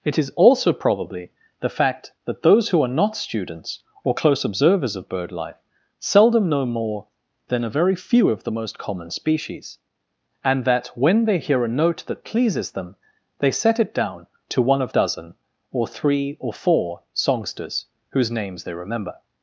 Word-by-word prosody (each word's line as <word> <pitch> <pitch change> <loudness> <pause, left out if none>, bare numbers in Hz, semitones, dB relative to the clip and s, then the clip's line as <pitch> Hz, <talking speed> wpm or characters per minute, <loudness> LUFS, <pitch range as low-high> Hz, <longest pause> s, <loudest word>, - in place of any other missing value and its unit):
It 150 -2 -2
is 145 -4 +1
also 245 +9 +6
probably - - -2 0.3
the - - -1
fact - - -1
that - - -6
those 225 +1 +6
who 170 -4 +4
are 125 -1 -2
not 205 +9 +1
students, 210 - -6 0.2
or - - +1
close 145 -5 +3
observers 130 - +2
of 95 - -10
bird 90 -2 -5
life, - - -7 0.4
seldom 220 -2 +5
know 140 -3 +1
more 115 -4 -4 0.4
than 125 -1 0
a 115 - -3
very 175 - +2
few 235 +6 +3
of 110 - -2
the - - -4
most 110 -1 -6
common 85 -4 -7
species; 155 - -3 0.7
and 130 -1 +1
that 125 -1 +2
when 175 - +4
they 210 -4 +3
hear 135 -5 0
a 115 0 -2
note 165 +4 +1
that - - -7
pleases 230 -3 0
them 90 0 -8 0.4
they 140 -1 +2
set 225 - +2
it 225 - +1
down - - -3 0.2
to - - -1
one 135 +2 +3
of 130 - -3
dozen 85 +1 -1 0.4
or - - -1
three 140 0 -1
or - - -4
four 85 - 0
songsters - - -2 0.2
whose 125 -4 0
names 95 -6 -5
they 90 - -7
remember. 95 +3 -7
135 Hz, 175 wpm, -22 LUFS, 110-180 Hz, 0.7 s, also